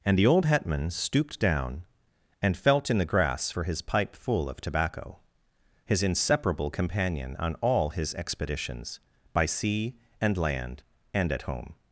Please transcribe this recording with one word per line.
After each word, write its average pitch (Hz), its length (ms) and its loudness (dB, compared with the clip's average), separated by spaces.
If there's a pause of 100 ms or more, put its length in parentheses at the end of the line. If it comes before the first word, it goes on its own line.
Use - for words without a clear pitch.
And 98 120 6
the 95 80 6
old 165 200 6
hetman 85 460 2
stooped - 500 -2
down, 73 440 0 (580)
and 95 140 2
felt 139 340 2
in 226 80 4
the 90 80 2
grass 78 440 0
for 85 160 -4
his 80 180 -4
pipe - 340 -2
full 85 320 -2
of 65 140 -10
tobacco, - 560 -4 (680)
his 98 180 2
inseparable 87 680 0
companion 87 720 -2
on 82 160 -2
all 107 340 0
his 78 240 -4
expeditions - 840 -6 (340)
by 82 120 4
sea 107 500 -2 (260)
and 104 160 2
land 65 460 -2 (300)
and 90 180 0
at 65 120 -2
home. 64 300 -8 (180)